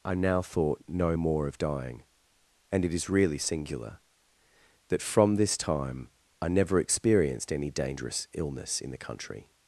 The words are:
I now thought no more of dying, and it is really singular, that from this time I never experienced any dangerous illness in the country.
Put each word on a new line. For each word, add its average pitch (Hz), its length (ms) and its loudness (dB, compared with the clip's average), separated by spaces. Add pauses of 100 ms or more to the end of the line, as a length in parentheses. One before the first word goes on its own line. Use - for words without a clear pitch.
I 92 120 -2
now 92 260 2
thought 78 460 0
no 85 280 0
more 80 360 0
of - 100 -12
dying, 65 440 -4 (680)
and 95 140 2
it 82 80 0
is 87 160 -2
really 95 280 4
singular, 69 640 -6 (880)
that 90 140 0
from 104 340 4
this 101 220 2
time 65 540 -4 (300)
I 80 60 -2
never 92 320 4
experienced 80 720 2
any 73 180 -2
dangerous 67 640 -6
illness 71 460 -6
in 67 120 -8
the 64 60 -10
country. - 520 -12 (180)